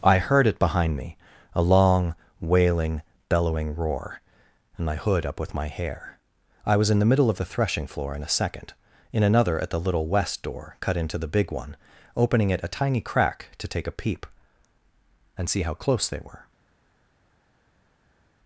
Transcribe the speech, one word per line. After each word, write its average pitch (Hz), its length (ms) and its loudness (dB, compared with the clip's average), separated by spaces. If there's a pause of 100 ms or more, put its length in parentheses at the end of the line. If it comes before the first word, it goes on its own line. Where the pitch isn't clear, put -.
I 95 140 8
heard 131 300 4
it 104 100 2
behind 82 400 2
me, 65 180 -10 (380)
a 90 80 0
long, 92 540 4 (240)
wailing, 85 640 2 (260)
bellowing 80 460 0
roar, 78 440 -6 (560)
and 85 100 -4
my 76 100 -2
hood 87 320 0
up 73 120 -8
with 80 140 -6
my 76 140 -4
hair. - 500 -10 (480)
I 107 100 2
was 104 140 2
in 107 80 4
the 104 80 4
middle 127 240 4
of 101 80 -2
the - 80 -6
threshing 85 420 -4
floor 71 300 -6
in 73 80 -8
a - 60 -10
second, - 420 -6 (400)
in 110 120 2
another 104 380 4
at - 100 -6
the 85 80 -2
little 85 280 -2
west 92 340 -2
door, 76 380 -10
cut 92 160 -2
into 82 220 -2
the 78 100 -4
big 98 240 0
one, 73 240 -8 (400)
opening 117 340 2
it 90 140 0
a - 60 -6
tiny 135 320 -2
crack - 560 -2
to - 100 -10
take 85 200 -6
a - 100 -8
peep, - 280 -6 (1120)
and 90 120 -4
see 95 140 -2
how 82 100 -4
close - 340 -2
they - 160 -8
were. - 220 -20 (2000)